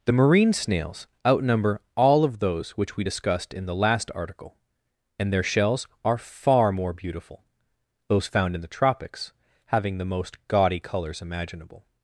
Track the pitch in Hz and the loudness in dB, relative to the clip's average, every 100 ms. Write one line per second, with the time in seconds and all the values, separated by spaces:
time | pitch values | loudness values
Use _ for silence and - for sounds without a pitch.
0 | - 123 135 185 226 202 - 90 78 - | 2 4 6 6 4 2 0 -2 -2 -10
1 | - _ 123 131 127 113 104 104 _ - | -20 _ 2 2 2 2 2 -2 _ 2
2 | 131 151 151 107 98 82 82 - 101 - | 4 4 2 0 -2 -2 -6 -4 -4 -2
3 | 98 - 104 90 - - 92 90 107 113 | -6 -4 -2 -2 -4 -10 -6 0 0 0
4 | - - 85 - - _ _ _ _ _ | -4 -8 -10 -12 -20 _ _ _ _ _
5 | _ - 101 95 92 110 104 127 - _ | _ -6 0 0 0 0 0 0 -6 _
6 | - 120 - - - 131 107 95 90 85 | -2 -2 -6 -2 2 4 4 0 -4 -6
7 | 90 82 - - _ _ _ _ _ _ | -8 -10 -12 -20 _ _ _ _ _ _
8 | _ 101 - 107 92 87 85 - 135 127 | _ 0 2 -2 0 -4 -10 0 0 0
9 | - - - _ _ _ _ 113 101 95 | -10 -14 -16 _ _ _ _ -2 -2 -4
10 | 92 92 92 - - 101 95 90 - 95 | -4 -4 -6 -12 -2 2 2 0 -6 -6
11 | 80 80 85 85 85 87 78 85 _ _ | -6 -10 -8 -8 -8 -10 -18 -20 _ _